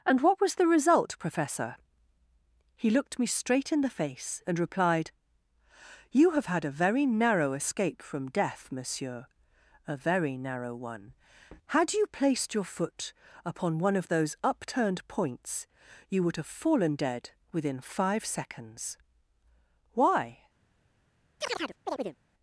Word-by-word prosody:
"And 260 -1 +5
what 380 +5 +5
was 385 -5 +3
the 370 - +5
result, 335 - +5
Professor?" - - -3 1.0
He 230 - +1
looked 265 +2 +1
me 245 - +2
straight 260 +6 +1
in 310 -2 +3
the 270 -3 -1
face, 145 -4 -5
and 175 -1 -1
replied: 170 -1 +1 1.0
"You 305 +8 +8
have 295 -5 0
had 175 -2 -1
a 140 -2 -4
very 195 - +3
narrow 220 - +4
escape 150 +4 -1
from 135 -4 -7
death, 195 -2 -2
monsieur 125 -1 -6 0.6
a 150 - -4
very 155 -2 0
narrow 125 -2 -6
one. 115 -1 -12 0.5
Had 320 +4 +3
you 425 0 +3
placed 270 - +1
your 210 -4 -1
foot 170 -1 -5 0.3
upon 170 -1 -2
one 200 +2 +3
of 185 -3 -1
those 160 -3 +1
upturned 235 -6 0
points 150 - -4 0.4
you 190 -1 +1
would 170 -2 0
have 160 -3 -6
fallen 290 - +2
dead 130 -5 -4 0.2
within 150 -6 -3
five 195 +9 -1
seconds!" 120 -7 -6 0.9
"Why?" 115 0 +2
175 Hz, 130 wpm, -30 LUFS, -, 1.0 s, You